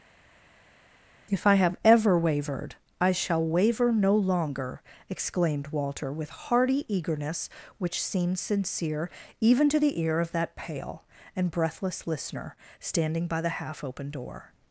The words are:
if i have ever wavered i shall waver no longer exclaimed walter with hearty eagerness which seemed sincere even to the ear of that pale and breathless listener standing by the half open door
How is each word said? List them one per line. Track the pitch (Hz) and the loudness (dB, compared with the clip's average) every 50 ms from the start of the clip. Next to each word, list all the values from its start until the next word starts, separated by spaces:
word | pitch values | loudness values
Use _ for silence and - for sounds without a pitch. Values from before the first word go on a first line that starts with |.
| _ _ _ _ _ - _ _ _ _ _ _ _ _ _ _ _ _ _ _ _ _ - _ - - | _ _ _ _ _ -20 _ _ _ _ _ _ _ _ _ _ _ _ _ _ _ _ -20 _ -4 -4
if | 202 - - | -4 2 4
i | 208 196 | 4 6
have | 196 185 170 185 - - | 6 4 2 0 4 8
ever | 214 226 226 214 220 180 | 8 8 8 6 4 4
wavered | 170 165 165 147 147 143 151 139 - - 143 - _ _ _ _ _ | 4 4 2 0 0 -2 -4 -6 -6 -6 -10 -12 _ _ _ _ _
i | 180 190 | 2 2
shall | 185 - - - 170 165 165 | 2 0 0 0 0 0 2
waver | 160 160 175 196 226 226 - 247 240 | 2 2 4 4 2 2 2 2 2
no | 233 214 196 190 208 | 2 4 4 4 4
longer | 214 196 185 185 175 165 147 135 - 131 127 135 - _ - - - - _ | 4 4 2 0 0 0 -2 -4 -4 -6 -6 -8 -12 _ -20 -20 -20 -12 _
exclaimed | 143 - - - - 180 170 156 151 143 143 | -10 -8 -8 -4 0 2 2 2 0 -2 -4
walter | 147 151 151 143 139 139 - 139 135 | -4 -4 -2 -2 -2 -4 -6 -6 -6
with | 147 160 151 - | -4 -6 -8 -8
hearty | - - - - 240 247 254 254 262 285 - | -10 -16 -4 0 2 2 4 2 0 -2 -2
eagerness | - 208 185 156 - 156 147 147 147 170 - - - - - - - _ | -2 -4 -2 -2 -2 -4 -4 -4 -6 -6 -6 -10 -12 -14 -20 -20 -20 _
which | _ 185 175 - - | _ -6 -4 -4 -4
seemed | - - - 180 175 180 185 - | -6 -4 -2 0 0 0 -2 -4
sincere | - - 208 202 190 - - - 170 156 151 151 165 175 - - - - - _ | -2 -2 -2 -2 -2 -4 -6 -4 -4 -4 -2 -4 -6 -6 -8 -18 -20 -20 -4 _
even | 214 226 247 247 302 294 | 4 4 6 6 4 4
to | - 302 | 4 4
the | 294 294 - - | 2 2 0 0
ear | 160 160 156 165 | 0 0 2 0
of | 170 165 | 0 0
that | - 165 170 - _ | 0 -2 -4 -4 _
pale | - - - 156 139 - - 170 160 _ _ - - - - _ | -14 -10 -8 -8 -8 -8 -8 -10 -12 _ _ -20 -20 -20 -10 _
and | 185 185 175 | -2 -2 0
breathless | - 175 160 160 - - 202 185 - - - | 2 0 0 0 0 -4 -6 -6 -6 -6 -4
listener | 170 160 147 - - - 135 - 151 - _ - - - _ | -4 -4 -4 -6 -8 -10 -10 -10 -10 -14 _ -20 -20 -20 _
standing | - - - 175 156 156 160 165 175 | -12 -2 0 0 0 2 0 -2 -2
by | 160 165 165 | -2 -2 -2
the | 165 170 175 - | -2 -2 -4 -4
half | 190 135 - - - | -8 -8 -8 -8 -8
open | 131 127 - 139 143 | -8 -6 -6 -8 -8
door | 143 139 123 120 113 117 - - _ _ _ _ | -8 -8 -8 -8 -10 -12 -14 -18 _ _ _ _